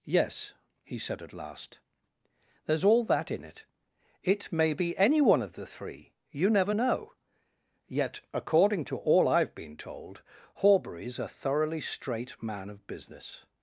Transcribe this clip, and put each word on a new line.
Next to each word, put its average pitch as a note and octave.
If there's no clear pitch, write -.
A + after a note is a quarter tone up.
"Yes," D3+
he -
said G2
at E2
last, D2+
"there's D#3
all A3+
that E3
in B2
it. -
It -
may D#3+
be E3+
any C4+
one F#3
of G2+
the G2+
three. D2+
You D#3+
never G3+
know! G#3+
Yet, C3
according E3+
to C3
all D#3
I've D3
been D#2
told, D#2
Horbury's A#2+
a A2+
thoroughly D#3
straight -
man G2+
of G2+
business." -